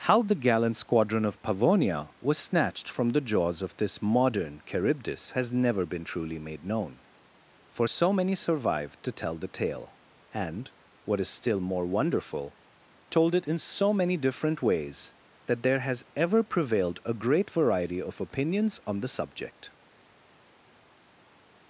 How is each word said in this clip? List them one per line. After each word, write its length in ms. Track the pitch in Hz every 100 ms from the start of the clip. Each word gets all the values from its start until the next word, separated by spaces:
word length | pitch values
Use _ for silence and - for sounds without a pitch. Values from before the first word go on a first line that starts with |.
| -
How 160 | 214
the 180 | 208 185
gallant 340 | 123 113 117 113
squadron 480 | - 117 104 110
of 180 | 107 -
Pavonia 640 | - 95 127 202 117 78 76 -
was 200 | 135 151
snatched 500 | - 180 107 - -
from 220 | - 120
the 100 | 139
jaws 400 | 127 107 85 85
of 160 | 95 -
this 240 | 104 -
modern 640 | 107 120 127 107 78 76
Charybdis 680 | - 95 101 147 110 69 -
has 200 | 127 120
never 320 | 123 123 101
been 180 | 85 85
truly 360 | 85 87 80 80
made 260 | 78 78
known, 360 | 85 110 92 127 - - _ _ _ _ _
for 180 | -
so 280 | 113 - 175
many 240 | 196 185 190
survived 680 | - 156 113 78 73 -
to 80 | -
tell 280 | - 85 82
the 100 | 92
tale, 460 | - 92 67 55 - _ _ -
and, 380 | 110 87 87 131 - _ _
what 160 | - 101
is 80 | 92
still 320 | - 123 101
more 240 | 92 92
wonderful, 720 | 87 98 156 123 - 76 71 - _ _ - - _
told 240 | 160 165
it 140 | 175 160
in 100 | 165
so 340 | - - 202
many 240 | 208 180 180
different 460 | 131 - 156 160
ways, 520 | 120 87 71 71 - - _ _ -
that 180 | 120
there 160 | 127 135
has 240 | 131 123 - 143
ever 280 | 170 220
prevailed 560 | 214 180 135 107 90 87
a 80 | -
great 380 | 117 113 160 202
variety 500 | 170 135 95 85 90
of 220 | 78 -
opinions 580 | 95 - 147 196 220 - -
on 140 | 101
the 80 | 127
subject. 640 | - 71 - - _ - - _ _ _ _ _ _ _ _ _ _ _ _ _ _ _ - _ _